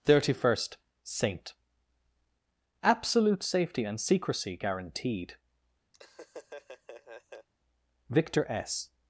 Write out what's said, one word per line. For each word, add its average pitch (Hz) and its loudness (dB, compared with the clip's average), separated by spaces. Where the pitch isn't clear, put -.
Thirty 147 4
first - 0
Saint - -4
Absolute 214 4
safety 170 0
and 107 -4
secrecy 120 0
guaranteed. 92 -4
Victor 135 2
S. - -6